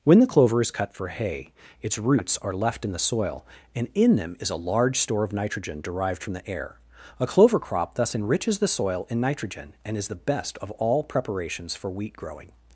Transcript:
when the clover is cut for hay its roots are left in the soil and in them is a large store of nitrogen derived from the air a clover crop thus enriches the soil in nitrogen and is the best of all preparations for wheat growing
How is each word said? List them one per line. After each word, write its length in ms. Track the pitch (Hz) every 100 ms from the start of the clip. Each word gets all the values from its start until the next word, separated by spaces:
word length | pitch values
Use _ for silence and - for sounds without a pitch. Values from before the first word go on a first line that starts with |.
when 160 | - 190
the 60 |
clover 360 | 254 156 120 117
is 100 | 117
cut 240 | - 104
for 140 | - 90
hay 420 | - 107 73 - _ - -
its 160 | 107 -
roots 400 | 110 139 90 -
are 120 | 101
left 320 | 92 113 -
in 60 | 107
the 60 | 85
soil 480 | - 117 92 65 - - _
and 120 | - 117
in 220 | 196 240
them 200 | 147 82 90
is 100 | -
a 60 |
large 420 | 82 85 107 127 127
store 260 | - 107
of 80 | 104
nitrogen 480 | 101 104 - 92 76
derived 440 | 90 90 95 90
from 100 | -
the 140 | 92 -
air 300 | 87 - - _ - - -
a 80 | 127
clover 320 | - 233 208
crop 340 | - 90 85
thus 220 | - 117
enriches 420 | 113 104 160 - 196
the 100 | 196
soil 380 | - 98 90 -
in 100 | 117
nitrogen 540 | 127 147 101 - 71 -
and 100 | -
is 120 | 107 101
the 80 |
best 420 | 90 - 143 - -
of 140 | 98
all 320 | - 113 139
preparations 720 | 151 139 120 95 82 - 85
for 160 | - 101
wheat 240 | 95 107
growing 360 | - 80 76 - _ _